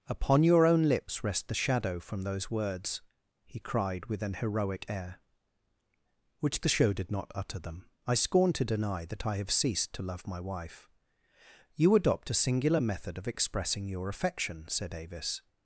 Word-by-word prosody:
Upon 140 Hz, +3 st, +4 dB
your 165 Hz, 0 st, +8 dB
own 165 Hz, 0 st, +6 dB
lips 150 Hz, -4 st, +1 dB
rest -, -, -1 dB
the -, -, -5 dB
shadow 105 Hz, -9 st, 0 dB
from 95 Hz, +3 st, -7 dB
those 95 Hz, 0 st, -4 dB
words!" 100 Hz, -5 st, -3 dB, 0.4 s
he -, -, -11 dB
cried 95 Hz, -2 st, -3 dB
with 110 Hz, -2 st, -4 dB
an 100 Hz, -2 st, -4 dB
heroic 105 Hz, -3 st, -3 dB
air.''/ 95 Hz, -3 st, -7 dB, 1.2 s
which -, -, -1 dB
the -, -, +1 dB
show 100 Hz, -, +5 dB
did 95 Hz, -1 st, -7 dB
not 100 Hz, -2 st, -5 dB
utter 95 Hz, 0 st, -6 dB
them. 85 Hz, +2 st, -12 dB, 0.2 s
I 125 Hz, -, +2 dB
scorn 185 Hz, +10 st, +5 dB
to 135 Hz, -, -1 dB
deny 105 Hz, -6 st, -2 dB
that 105 Hz, +5 st, -9 dB
I 105 Hz, -2 st, -1 dB
have 100 Hz, -1 st, -5 dB
ceased -, -, +2 dB
to -, -, -7 dB
love 90 Hz, 0 st, -8 dB
my 90 Hz, -3 st, -7 dB
wife."" 90 Hz, -2 st, -9 dB, 0.9 s
You 175 Hz, +7 st, +6 dB
adopt 210 Hz, -, +3 dB
a -, -, -2 dB
singular 130 Hz, -, +3 dB
method 105 Hz, -6 st, -4 dB
of -, -, -9 dB
expressing 100 Hz, -1 st, -1 dB
your 95 Hz, 0 st, -5 dB
affection," 100 Hz, -, -3 dB
said -, -, -2 dB
Avis. 85 Hz, 0 st, -5 dB
100 Hz, 175 wpm, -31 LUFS, 95-125 Hz, 1.2 s, your